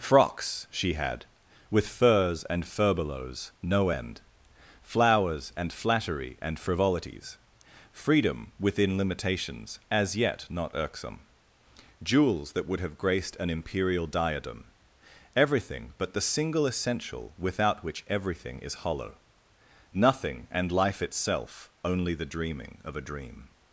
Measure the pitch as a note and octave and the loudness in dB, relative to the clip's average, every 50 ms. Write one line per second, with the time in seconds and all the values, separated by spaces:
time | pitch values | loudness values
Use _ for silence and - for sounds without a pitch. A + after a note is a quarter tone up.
0 | - - C3 C#3 G#2+ - - - - - - - - - - - - F2+ D#2 D2 | 4 8 8 8 8 6 2 -8 -8 -6 -8 -8 -10 -10 -6 -2 0 0 0 0
1 | C#2+ C2 B1 A#1 - _ _ _ _ _ - - - - G#2 G#2+ - - - - | -2 -4 -4 -6 -10 _ _ _ _ _ -20 -20 -8 2 2 2 2 2 0 4
2 | B2 A#2+ A2 G2+ F#2 F2 E2+ D#2 - - E2+ F2 E2 - - - G#2 G2+ F#2 E2+ | 6 8 8 6 4 2 0 -4 -4 -2 -2 -2 -2 -4 0 2 2 2 4 2
3 | D#2+ D2 C#2 C2 B1+ B1+ B1+ - - - _ _ - F2 G2 G2+ G2 F2+ D#2 C2+ | -2 -4 -4 -6 -8 -10 -10 -12 -14 -14 _ _ -2 2 2 4 4 2 0 -2
4 | A#1+ A#1 - - - - - _ - - - - - - - - - - - A2+ | -4 -10 -14 -16 -20 -20 -20 _ -20 -20 -20 -20 -20 -20 -20 -20 -20 -4 2 4
5 | A#2 A#2 A2 G#2+ F#2+ F2 D#2+ C#2+ C2+ - - - F2+ E2 - - - A2 A#2 A2 | 6 6 6 4 4 2 -2 -4 -6 -10 -6 -4 -4 -4 -6 -2 0 0 0 2
6 | - - D#2 C#2+ C2 B1+ - - - D#2+ D#2+ - - G2 F2+ E2+ G2 G2 F2+ E2 | 0 -2 -4 -4 -6 -8 -10 -8 -6 -6 -6 -4 -2 -2 2 2 4 2 2 0
7 | - B1+ G1+ - - - - _ _ _ _ _ _ - - - - - _ - | -4 -8 -14 -14 -16 -18 -18 _ _ _ _ _ _ -20 -20 -20 -20 -20 _ -6
8 | - C#3+ D#3 D3+ A#2+ F2 C2+ A#1 - - - - F#2+ G2+ F#2+ - G2+ F#2+ F#2+ G2 | 0 4 4 4 4 2 0 -2 -10 -14 -8 0 0 0 4 4 2 4 4 2
9 | G2 F#2+ F2+ - - F#2 F#2+ F#2 - - C2+ A1+ A1 - - - _ _ A2 G#2+ | 0 0 -2 -2 -2 -2 -2 -2 -4 -8 -10 -12 -14 -14 -16 -18 _ _ 0 0
10 | G2+ F#2 G2 G#2+ A#2+ F#2+ - - - - E2+ F2 E2 - - D2+ D#2 D2+ - - | 2 0 0 0 0 0 -2 -4 -10 -8 -4 -4 -4 -4 -2 -4 -4 -4 -6 -10
11 | - A#1 G1+ - - _ _ _ _ _ _ _ _ _ - - - - - _ | -12 -12 -12 -14 -20 _ _ _ _ _ _ _ _ _ -20 -20 -20 -20 -20 _
12 | - - A#2 C#3+ D3+ C3 G2 D#2 C#2+ - - - - D2+ F#2 E2+ F2+ D#2+ D2+ - | -2 2 4 6 6 6 2 0 -4 -4 -6 -6 -2 -2 -4 -2 -2 -6 -6 -2
13 | - F#2+ F#2 F#2+ F2+ - - - F#2 F2 E2 E2 E2 - - F#2+ F#2 F#2 F2+ F2 | 0 2 2 2 -2 -6 -8 -4 -2 -2 -2 -4 -4 -4 -2 0 2 2 2 0
14 | E2 D#2 C#2+ F2 E2 E2 D2+ C#2 B1+ B1+ A1+ A1+ - - _ _ _ _ _ _ | -2 -2 0 0 0 0 0 -4 -6 -8 -12 -12 -16 -20 _ _ _ _ _ _
15 | - - - - - - _ B2 C#3+ C#3+ C#3+ A#2 - - C#2 B1 A1+ A#1 - - | -20 -20 -20 -20 -20 -2 _ 4 4 6 4 0 0 -4 -10 -10 -10 -14 -6 -6
16 | F#2+ - - G#2 - - - D3 D3+ D#3+ D#3 D#3+ D3 C3 A#2+ - - B2 A#2+ B2 | -6 -2 -2 -2 -2 0 0 0 -2 0 2 2 2 2 0 -2 -2 -2 -2 -4
17 | - - - A#1+ A#1+ - - - E2+ F#2 F2 - G#2+ G#2 - - - E2 - - | -6 -8 -10 -10 -10 -12 -10 -4 -4 -2 0 2 2 2 2 0 -4 -8 -8 -8
18 | - - G#2 G2+ F#2+ F#2+ E2+ - - B2+ B2 B2+ - - - - - - D#3+ C#3 | -4 -2 -2 -2 0 -2 -6 -4 -8 -12 -10 -10 -10 -10 -10 -4 -2 -2 -2 -2
19 | A#1 G1+ - - _ _ _ _ _ _ _ _ _ _ - - - _ - F2+ | -4 -10 -12 -18 _ _ _ _ _ _ _ _ _ _ -20 -20 -20 _ 0 4
20 | A2+ C3 C3 - - D#2 C2 A#1+ - - - F2+ F2+ F2 F2 F#2 F#2+ G2 F#2+ - | 4 4 4 4 -4 -6 -6 -6 -12 -4 -2 -2 0 2 4 4 4 2 2 -2
21 | F2+ - - - - G#2+ F2+ C#2 A#1 - - - - - _ _ - F2 F2+ F2+ | -6 -4 -4 -4 -2 0 -2 -2 -2 -8 -14 -20 -20 -20 _ _ -2 -2 0 0
22 | F2+ F2 E2+ D2+ D#2+ C#2 D2 E2 E2 E2 D#2 C2+ A1+ - - - - D#2 C#2 C#2+ | 0 0 -2 -4 -4 -6 -4 -4 -4 -4 -4 -8 -10 -14 -16 -14 -14 -10 -8 -8
23 | C2 C#2 D2 C#2+ C2+ A#1+ A1+ A#1 C2+ C2+ _ _ _ _ | -8 -8 -10 -10 -10 -12 -14 -16 -18 -20 _ _ _ _